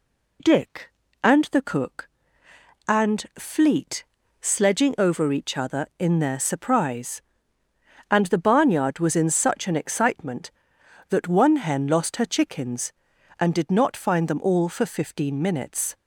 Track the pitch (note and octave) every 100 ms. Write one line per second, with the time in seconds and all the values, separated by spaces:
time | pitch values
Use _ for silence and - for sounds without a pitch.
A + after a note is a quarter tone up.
0 | _ _ _ _ - D#4 - - - _
1 | _ _ - D4 D4+ C#4+ - D3 - -
2 | - _ _ _ _ - _ _ - G#3+
3 | G#3+ G#3+ - - - - D#4 E3+ - -
4 | - _ _ _ - - G3 G3 C#4 -
5 | F#3+ E3 D3+ C#3 - D3 C3 C#3 D#3 _
6 | F3 E3 C#3+ C3+ - F3+ - B3+ D3 A#2+
7 | - - _ _ _ _ _ _ _ -
8 | _ G#3 F#3 F#3+ G#3+ B3+ D#4 E3 C3+ -
9 | E3+ E3 D#3+ - B3+ - - D#3+ - -
10 | A#3 - D3 B2 - _ _ _ _ -
11 | _ - F3 F3+ C#4+ D4+ D#3+ C#3 C#3 E3
12 | - - A#3 - D#4 - B2 B2 - _
13 | _ _ _ - F3 E3+ E3 F#3+ C4+ -
14 | - F3 D#3+ D3+ F#3+ F3+ E3+ - F3 -
15 | D#3 - C#3+ C#3 F3 D#3+ B2+ - - -